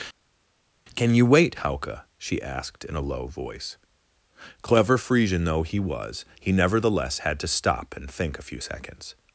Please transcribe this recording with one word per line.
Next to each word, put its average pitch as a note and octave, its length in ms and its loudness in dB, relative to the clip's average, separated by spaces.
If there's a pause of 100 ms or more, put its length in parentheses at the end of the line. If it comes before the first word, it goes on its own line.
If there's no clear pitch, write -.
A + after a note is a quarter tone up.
(960)
"Can A#2+ 200 4
you A#2+ 100 8
wait, D3+ 360 6
Hauke?" - 440 -6 (140)
she - 240 -6
asked - 420 -10
in D#2 100 -10
a D#2 60 -4
low C2 280 -6
voice. B1 500 -12 (840)
Clever A#2 380 4
Frisian G2 460 2
though D#2+ 180 0
he G2+ 160 -4
was, A#1+ 480 -6 (120)
he F#2+ 140 0
nevertheless F#2 680 2
had D2 240 -4
to - 60 -4
stop - 480 -2
and C#2+ 140 -14
think D#2+ 300 -4
a - 80 -16
few A#1+ 120 -12
seconds. - 600 -14 (180)